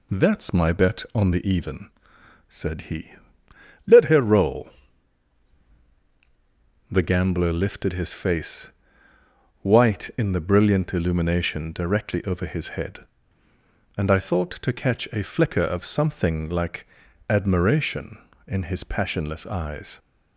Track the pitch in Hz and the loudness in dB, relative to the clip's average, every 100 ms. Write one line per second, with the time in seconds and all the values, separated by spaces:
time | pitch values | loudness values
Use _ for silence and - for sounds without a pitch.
0 | _ 98 175 214 - 90 82 85 92 - | _ 0 2 0 -2 0 2 4 2 2
1 | - 110 98 87 98 90 78 69 - _ | -6 0 2 2 0 -2 -2 -12 -16 _
2 | _ _ - _ _ - 80 80 - 80 | _ _ -20 _ _ -8 -8 -8 -8 -10
3 | - - _ _ _ - - _ - 233 | -10 -20 _ _ _ -20 -20 _ 6 6
4 | 156 156 110 104 78 73 - - _ _ | 8 2 6 4 4 -2 -12 -20 _ _
5 | _ _ _ _ _ _ _ _ _ _ | _ _ _ _ _ _ _ _ _ _
6 | _ _ _ _ _ _ _ _ _ 92 | _ _ _ _ _ _ _ _ _ 0
7 | 82 90 92 87 85 85 98 - 98 92 | 2 2 2 2 2 2 -2 -2 -4 -2
8 | 87 - - 85 - - - _ _ _ | -6 -4 -2 -2 -4 -10 -14 _ _ _
9 | _ _ _ _ _ _ 98 110 120 98 | _ _ _ _ _ _ 4 6 6 2
10 | - - 104 92 82 101 107 98 90 90 | -8 -4 -2 -2 2 4 6 2 0 -2
11 | 85 87 85 87 - 80 80 80 87 104 | 0 0 2 0 -2 -6 -8 -6 -2 -2
12 | - 87 - 90 85 87 - - 82 - | -2 -6 -4 -6 -4 -6 -8 -8 -8 -10
13 | - _ _ _ _ _ _ _ _ - | -20 _ _ _ _ _ _ _ _ -4
14 | 98 95 - 180 180 - - - 131 113 | 2 2 2 -2 -2 -6 -6 -4 -4 -4
15 | - 107 98 - 160 - 85 87 - - | -6 -8 -6 -2 0 0 -2 -4 -6 -2
16 | 156 - 85 80 78 87 85 - - _ | -2 0 -2 -2 -4 -4 -4 -8 -20 _
17 | - _ - 104 98 90 90 151 - 73 | -20 _ -2 0 2 2 4 2 -2 -8
18 | - 104 _ _ - 98 82 90 - - | -12 -20 _ _ -6 -6 -4 -6 -4 -4
19 | 92 101 76 80 - 95 76 73 - - | -4 -4 -6 -8 -6 -6 -6 -8 -10 -12
20 | _ _ _ | _ _ _